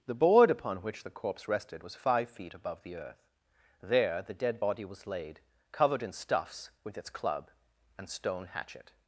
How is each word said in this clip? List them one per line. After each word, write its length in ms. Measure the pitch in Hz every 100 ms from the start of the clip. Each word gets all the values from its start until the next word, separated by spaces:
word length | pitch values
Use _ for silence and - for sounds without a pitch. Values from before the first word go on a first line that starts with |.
| -
The 80 |
board 340 | 120 165 220 226
upon 320 | - 120 92
which 220 | 104 -
the 80 | -
corpse 360 | - 104 - -
rested 360 | 104 - 82
was 160 | 90 -
five 340 | 131 120 120
feet 240 | - 87
above 280 | 87 87 85
the 120 | 90
earth. 320 | 85 67 62 _ _ _ _ _ _
There 400 | 92 123 104 85
the 100 | 101
dead 280 | 98 123 113
body 260 | 101 101
was 220 | 95 98 -
laid, 340 | 90 78 78 _ _ _
covered 320 | - 147 135
in 100 | 110
stuffs, 600 | - - 101 80 - - _
with 160 | 107 101
its 120 | -
club 420 | - - 73 69 _ _ _ _ -
and 140 | 95
stone 380 | - 107 90 90
hatchet. 460 | - - - - _